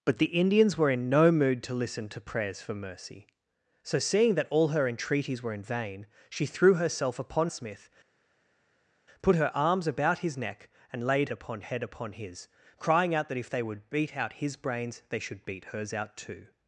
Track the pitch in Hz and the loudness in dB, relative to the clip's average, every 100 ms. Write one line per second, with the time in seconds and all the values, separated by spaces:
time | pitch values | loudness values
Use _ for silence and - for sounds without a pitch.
0 | - 123 156 170 185 208 220 156 147 127 | 0 0 0 4 4 6 6 6 2 2
1 | 123 139 165 165 135 127 - 127 120 - | 2 6 6 6 4 2 -4 -4 -4 -6
2 | 107 - - 120 101 92 - 104 98 87 | -10 -12 -6 -4 -4 -6 -8 -8 -8 -12
3 | - 98 - _ _ _ _ _ - 147 | -16 -18 -20 _ _ _ _ _ -2 -2
4 | - 196 233 165 135 151 160 156 131 117 | 2 4 4 4 2 4 4 2 0 -2
5 | - 143 135 123 120 104 101 120 110 95 | -2 -2 0 -6 -6 -8 -4 -4 -4 -8
6 | 104 _ _ - 143 - 185 175 165 - | -16 _ _ -6 -6 6 6 6 0 0
7 | 131 120 120 160 165 - 113 101 - _ | -4 -4 -4 -2 -2 -4 -12 -12 -20 _
8 | _ _ _ _ _ _ _ _ _ _ | _ _ _ _ _ _ _ _ _ _
9 | _ _ 185 170 139 - 151 190 160 127 | _ _ 2 4 2 2 2 2 0 0
10 | 151 175 175 131 107 104 - _ _ 123 | 0 0 -4 -4 -6 -8 -20 _ _ -4
11 | 120 139 139 113 - 110 - 123 113 - | 0 2 0 -4 -8 -10 -6 -6 -6 -8
12 | 113 101 101 90 - _ _ _ - 160 | -10 -8 -12 -14 -20 _ _ _ 2 2
13 | 180 160 151 127 117 127 113 104 _ 151 | 4 0 -2 -6 -4 -4 -4 -8 _ -2
14 | 151 139 110 - 143 139 139 120 120 117 | -2 -4 -6 -4 -8 -4 -6 -4 -6 -10
15 | _ 117 - 104 - 95 - 110 107 107 | _ -8 -6 -10 -10 -12 -10 -8 -6 -6
16 | 107 - - 92 98 _ | -6 -10 -14 -14 -16 _